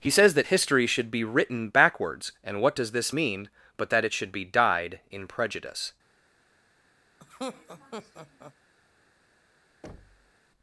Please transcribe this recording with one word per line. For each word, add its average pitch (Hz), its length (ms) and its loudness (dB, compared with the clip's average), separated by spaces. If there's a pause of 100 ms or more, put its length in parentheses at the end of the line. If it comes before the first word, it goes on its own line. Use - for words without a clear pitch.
He 147 80 -2
says 196 240 6
that 139 140 2
history 139 400 4
should 113 260 -2
be 117 140 -2
written 113 420 -2
backwards; 131 640 2 (100)
and 104 200 -6
what 135 120 2
does 113 180 -4
this 120 220 -4
mean 107 380 -4 (280)
but - 120 -6
that 113 160 2
it 107 80 -2
should 101 180 -6
be 98 140 -10
dyed 92 640 0
in 98 180 -12
prejudice? - 680 -8 (4000)